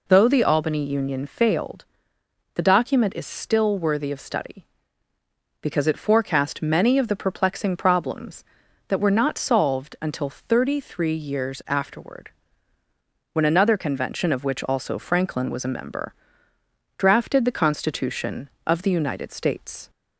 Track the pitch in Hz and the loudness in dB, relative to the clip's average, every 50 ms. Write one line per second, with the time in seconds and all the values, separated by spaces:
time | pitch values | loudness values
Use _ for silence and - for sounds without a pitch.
0 | _ _ 185 190 214 247 277 262 220 - 156 156 151 160 151 151 143 143 143 139 | _ _ 6 6 6 6 4 2 4 4 2 2 0 -2 -2 -2 -2 -2 -2 -2
1 | 135 135 135 131 143 - - - 233 226 180 143 - - - 180 - _ _ _ | -2 -2 -4 -6 -6 -8 0 0 2 2 2 0 -4 -6 -12 -16 -18 _ _ _
2 | _ _ _ _ _ _ _ _ _ _ _ - 165 190 185 220 240 - 277 254 | _ _ _ _ _ _ _ _ _ _ _ 0 4 4 4 4 4 2 2 2
3 | 226 196 - - - - - - - _ 220 220 220 214 208 185 170 156 151 147 | 2 2 -2 -6 -10 -10 -12 -14 -2 _ 2 2 2 2 0 0 0 -2 -2 0
4 | 147 143 143 135 - - 151 - - - - - - _ _ _ _ _ _ _ | -2 -4 -6 -6 -8 -8 -6 -6 -6 -8 -14 -18 -20 _ _ _ _ _ _ _
5 | _ _ _ _ _ _ _ _ _ _ _ _ - 151 - 151 139 156 147 - | _ _ _ _ _ _ _ _ _ _ _ _ -6 -2 -2 2 0 0 0 0
6 | - - 214 226 214 - 165 147 143 143 - - 160 151 160 170 202 240 262 277 | 2 4 4 4 4 2 2 2 2 0 -4 -4 -2 0 2 2 4 4 2 2
7 | 254 208 208 - - 190 - - - 190 - - - 196 180 - - 185 180 180 | 0 0 -4 -2 -2 -4 -2 0 -2 -2 0 -2 -4 -4 -4 2 2 2 2 2
8 | 156 135 - - - - - - _ _ _ _ _ _ _ _ _ _ 202 160 | 0 -4 -6 -6 -10 -14 -14 -18 _ _ _ _ _ _ _ _ _ _ -2 0
9 | 196 202 196 214 247 302 - - - - 247 214 160 143 135 131 139 - - _ | 2 2 2 4 2 0 -2 -4 0 2 2 4 4 2 0 -2 -6 -10 -12 _
10 | - 156 139 - 147 139 - - _ _ 226 240 254 262 285 285 - - - - | -6 -6 -4 -4 -6 -6 -6 -12 _ _ 2 2 2 2 -2 -4 -6 -8 -6 -2
11 | 170 160 160 160 151 143 139 139 131 131 135 - - - 143 143 139 - - 151 | -2 -2 -2 -2 -4 -4 -4 -4 -4 -4 -6 -10 -4 -2 -2 -2 -2 -4 -12 -16
12 | - - 50 - - - _ _ _ _ _ _ _ _ _ _ _ _ _ _ | -16 -16 -16 -16 -18 -20 _ _ _ _ _ _ _ _ _ _ _ _ _ _
13 | _ _ _ _ _ _ _ 160 156 151 160 175 202 208 220 196 - 151 143 127 | _ _ _ _ _ _ _ 0 2 4 4 4 4 4 2 0 0 -4 -2 -2
14 | 131 - - - - 170 160 135 143 139 131 - - - 135 131 - - 110 98 | -4 -6 -4 -2 -2 0 0 0 -2 -4 -4 -2 -2 -2 -2 -4 -2 -6 -6 -6
15 | - - 180 180 185 180 - 127 127 131 127 127 - 131 131 - - 71 - - | -2 0 0 2 2 0 -2 -4 -2 -2 -4 -4 -4 -4 -6 -6 -8 -8 -8 -8
16 | - - _ _ _ _ _ _ _ _ _ _ _ _ _ _ _ _ _ - | -8 -8 _ _ _ _ _ _ _ _ _ _ _ _ _ _ _ _ _ 2
17 | - 190 202 240 226 - - 269 233 247 - - 170 151 147 - - 156 - - | 4 4 4 4 2 2 2 2 2 2 0 2 2 2 2 0 -4 -4 -2 -2
18 | 135 123 - - - 113 90 87 113 - _ _ _ - 170 170 - 202 180 170 | -4 -4 -4 -4 -6 -6 -6 -8 -10 -12 _ _ _ -2 -2 0 2 0 0 2
19 | 151 131 95 - 69 - - - - 151 - - _ - - - - _ _ _ | 0 -2 -4 -6 -8 -10 -10 -2 -2 -2 -2 -2 _ -16 -16 -16 -18 _ _ _
20 | _ _ _ | _ _ _